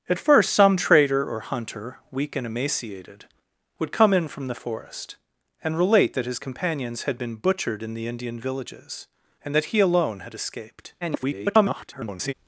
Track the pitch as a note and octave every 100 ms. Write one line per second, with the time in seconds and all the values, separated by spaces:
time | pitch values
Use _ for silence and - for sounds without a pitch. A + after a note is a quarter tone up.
0 | - F3+ - C#4+ - - G3 F#3 - E3
1 | C#3 C3+ D3 A2+ - B2+ A2+ G#2+ A#2 -
2 | _ C3 C#3+ C#3+ A#2 A2+ C#3 - A2+ F#2+
3 | F2+ G2+ - _ _ _ _ _ D3+ -
4 | G#3+ F#3+ D#3+ - C3 A#2+ B2 A2 - -
5 | - - _ _ _ _ D#3+ D#3+ F#3 G#3+
6 | B2 - A#2+ A#2+ - B2+ F3+ D3+ A#2+ A#2
7 | - A#2 B2 A2 F#3 F#3 - G#2+ A2 A2+
8 | A2+ A#2+ A#2+ A#2 B2+ C3+ - A#2 C3+ -
9 | - _ _ _ C#3+ D3 D3+ A3 F#3+ F3
10 | C#3+ G2+ - A2 - B2 A2 - - _
11 | E3+ - C3 F#3+ G3+ G#3 G3+ - - -
12 | A2+ F#2 - C3+